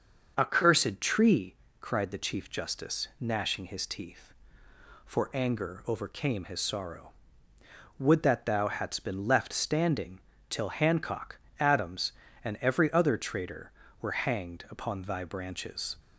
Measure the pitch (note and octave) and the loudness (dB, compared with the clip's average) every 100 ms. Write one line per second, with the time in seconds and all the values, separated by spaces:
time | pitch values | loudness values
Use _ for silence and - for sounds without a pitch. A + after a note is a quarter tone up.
0 | _ - - - C3 - E3+ D#3 A#2 G2 | _ -20 -8 -2 2 6 6 6 4 0
1 | - - A3+ D3 F2+ - - _ - A2+ | -2 6 6 6 2 -14 -20 _ -4 -2
2 | G2 G2 - G#2 - - E2+ - - - | -2 -4 -4 -6 -6 -8 -6 -8 -6 -6
3 | - - A#2 A2 F#2+ - F#2 F#2+ - - | -8 -6 -4 -2 -2 -4 -6 -8 -8 -8
4 | F2 - - - - - - - - - | -10 -14 -20 -20 -20 -20 -20 -20 -20 -20
5 | - - G#2 C3+ B2 A2+ F2+ F#2 - A2 | -4 -2 0 0 0 0 -4 -6 -4 -4
6 | G2+ - D3 G#2+ E2+ F2+ - G#2 F2+ E2 | -4 -4 -2 -2 -6 -4 -2 -2 -6 -10
7 | - - - - - - - - - - | -16 -20 -20 -20 -20 -20 -20 -20 -20 -2
8 | C3+ D#3+ D#3 A#2+ - G#2 G#2 - G2+ - | 4 6 6 2 2 0 0 -2 -6 -4
9 | A2+ F#2+ G#2 B2+ - - - D#3 E3+ C3+ | -4 -4 2 2 2 -4 0 2 2 0
10 | F2 F#2 - _ _ - G2+ - D#3 E3 | -4 -12 -20 _ _ -4 -4 0 2 2
11 | - - - - - - C#3+ C#3 F2 F#2 | -2 -6 -8 -16 -20 0 4 4 2 -4
12 | - - - - A2+ G#2 B2 C3+ D#3 E3 | -6 -6 -20 -10 -8 0 0 4 4 4
13 | D#3+ A2 - G#2 F2+ E2 - - - - | 4 2 -2 -6 -6 -8 -14 -20 -20 -8
14 | G#2+ - - A2+ F2 E2+ - - - G2 | -4 -2 -2 -2 -4 -10 -14 -8 -6 -6
15 | F#2 F#2 F2+ F#2+ F#2 F#2 F#2+ - - - | -4 -6 -6 -8 -8 -8 -10 -8 -8 -10
16 | _ | _